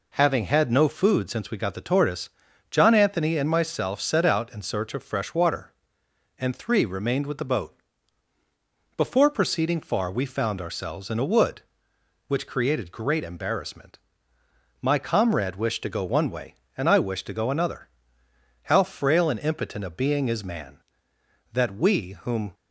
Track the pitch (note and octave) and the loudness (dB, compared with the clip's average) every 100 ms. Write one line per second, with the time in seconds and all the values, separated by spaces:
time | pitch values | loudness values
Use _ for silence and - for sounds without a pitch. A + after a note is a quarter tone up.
0 | _ - C#3+ B2+ F#2 D3+ C#3+ B2 D3+ - | _ 2 2 2 2 2 4 4 2 2
1 | G#3 E3 F#2+ A2+ - G2+ G#2 - - F#3 | 2 2 0 -6 -6 -4 -4 -6 0 2
2 | B2 F2 - _ _ _ _ - G3 A3 | 2 0 -10 _ _ _ _ 4 6 6
3 | G3+ F3 D#3 D#3+ C#3+ E3 D#3+ - F#2+ G2+ | 4 2 -2 0 0 0 0 -2 -4 -4
4 | - D#3 E3+ G#2 A#2 A2 - G#2 A2 C3 | 0 2 4 2 -2 -10 -6 -4 -4 -8
5 | - G2+ - E3 F3 G#2 - _ _ _ | -4 -4 -2 0 0 0 -10 _ _ _
6 | _ _ _ _ C3 B2 - A#3 G#2+ F#2+ | _ _ _ _ -4 -4 0 0 0 -2
7 | A2 C3 C#3+ C#3+ C3 A#2+ E2 _ _ _ | -2 -2 -2 -6 -2 -2 -4 _ _ _
8 | _ _ _ _ _ _ _ _ _ - | _ _ _ _ _ _ _ _ _ -4
9 | D3 B3+ D4 D4 F3 - D#3+ E3+ - G#2+ | 0 4 4 4 -2 0 -2 -2 -2 -2
10 | F2+ G2 C3+ - A#2 F#2+ E2+ - E2+ E2+ | 0 -2 -4 -2 -2 -2 -6 -8 -8 -8
11 | G2 A2 D3 A3+ G#2+ - _ _ _ _ | -6 -2 0 2 2 -2 _ _ _ _
12 | _ _ _ C#3 - C3+ B2 D3 F2+ - | _ _ _ -4 -2 -2 0 -2 -4 -6
13 | A2+ D#3 E2+ F2 F#2+ G#2+ D2 - - - | -4 -2 -4 -8 -4 -4 -6 -14 -20 -20
14 | _ _ _ _ _ _ _ _ B2+ C#3+ | _ _ _ _ _ _ _ _ 0 0
15 | - F3 A#3 D3 F#2+ F#2+ A2+ - A2 G#2+ | 2 2 4 2 0 -2 -2 -2 -4 -4
16 | F#2 B2+ D3 E2 C#2 _ _ - C#3+ G3 | 0 0 0 -4 -12 _ _ -4 2 2
17 | G2 F#2 - G#2+ A2+ C#3+ F3 - - _ | 0 -6 -6 -4 -4 -2 -4 -6 -16 _
18 | _ _ _ _ _ _ - D#3+ F#3 - | _ _ _ _ _ _ 2 4 4 0
19 | C#3 E3 E3 A2 D3 D#3 A2+ G#2 F#2+ E2+ | 2 4 2 0 -2 -2 -6 -4 -6 -2
20 | C#3 D3 C3 A2+ G2 E2 C#2 C#2+ _ _ | 0 2 0 -2 -4 -8 -10 -18 _ _
21 | _ _ _ _ _ B2 A#2+ G2+ F3+ F3 | _ _ _ _ _ -2 -2 2 2 2
22 | F2+ F#2 - A#2 G2+ - _ | -4 -8 -4 -4 -4 -10 _